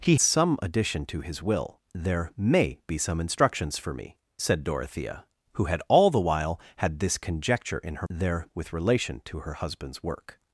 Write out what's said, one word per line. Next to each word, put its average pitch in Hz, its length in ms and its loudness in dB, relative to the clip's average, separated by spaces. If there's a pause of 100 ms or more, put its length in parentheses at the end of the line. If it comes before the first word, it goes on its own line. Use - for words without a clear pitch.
He 160 160 8
some 160 440 4
addition 87 440 0
to - 160 -6
his 82 200 -8
will, 90 380 -2 (140)
there 87 420 0
may 107 500 2
be 80 120 -4
some 82 240 -2
instructions 82 560 0
for - 160 -6
me," - 240 -12 (200)
said 80 260 0
Dorothea, 69 600 -6 (300)
who 104 100 0
had 82 240 0
all 190 220 8
the 131 100 4
while 80 400 0 (160)
had 78 240 -2
this 92 160 0
conjecture 85 640 -2
in 78 180 -8
her - 140 -6
there 85 440 0
with - 200 -8
relation 82 520 0
to - 140 -10
her 76 160 -8
husband's - 480 -8
work. - 360 -8 (140)